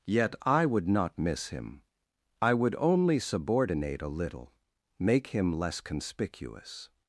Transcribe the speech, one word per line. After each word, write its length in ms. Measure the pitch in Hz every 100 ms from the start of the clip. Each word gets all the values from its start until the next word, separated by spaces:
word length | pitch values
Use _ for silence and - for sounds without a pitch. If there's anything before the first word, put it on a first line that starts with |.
Yet 300 | - 110 113 -
I 220 | 131 147
would 220 | 160 110 85
not 320 | 101 87 -
miss 300 | 85 71 -
him; 340 | 65 57 71 _ _ _ _ _ _
I 120 | 117
would 220 | 120 120 -
only 420 | 156 185 180 147
subordinate 800 | - 98 73 120 127 80 73 71
a 60 | 73
little, 440 | 78 82 65 62 _ _ _ _ _
make 300 | 92 131 -
him 240 | 110 90
less 280 | 82 85 -
conspicuous. 1080 | - 76 - - 104 - 58 55 - - - _